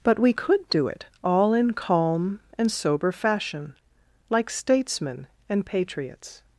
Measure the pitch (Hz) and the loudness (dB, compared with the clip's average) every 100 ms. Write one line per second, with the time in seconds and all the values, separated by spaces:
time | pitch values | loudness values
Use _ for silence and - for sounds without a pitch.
0 | - 220 247 240 - 403 - 160 127 - | 2 4 4 2 2 0 2 0 0 -4
1 | - _ 180 180 208 226 240 220 - 170 | -16 _ 0 2 4 2 0 -2 0 2
2 | 165 165 180 202 _ - 226 - 147 147 | 2 0 -2 -6 _ -2 -2 0 -2 0
3 | 180 175 220 214 - 151 147 - _ _ | -2 -2 -2 -2 -4 -10 -12 -16 _ _
4 | _ _ _ 226 226 - - 262 254 - | _ _ _ -2 -2 -6 2 2 2 -6
5 | 147 127 135 _ _ 202 196 190 180 - | -6 -8 -16 _ _ -4 -2 -4 -4 -6
6 | 131 113 - - _ | -10 -12 -20 -20 _